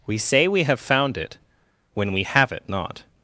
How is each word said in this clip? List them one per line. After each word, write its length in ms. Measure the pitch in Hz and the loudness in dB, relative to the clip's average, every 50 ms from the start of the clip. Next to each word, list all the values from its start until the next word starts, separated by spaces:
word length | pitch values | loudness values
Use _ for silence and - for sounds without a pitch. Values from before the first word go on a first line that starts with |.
| _ | _
We 120 | - 107 | -4 -4
say 300 | 107 - - 143 135 160 | -4 -2 2 4 4 4
we 160 | 185 202 190 160 | 4 2 0 2
have 160 | 131 135 - | 2 0 -2
found 380 | - - 135 131 139 139 107 | 0 0 2 2 2 0 -2
it, 200 | - 80 - - - _ _ _ _ _ _ _ _ _ _ _ | -6 -8 -10 -12 -20 _ _ _ _ _ _ _ _ _ _ _
when 200 | 104 101 101 95 | -4 -2 -2 -2
we 100 | 95 | -4
have 300 | 95 - - 139 135 - | -4 2 2 2 2 2
it 120 | - - _ | -2 -12 _
not. 360 | - 98 95 87 - - - - _ _ _ | -6 -6 -6 -6 -6 -10 -14 -18 _ _ _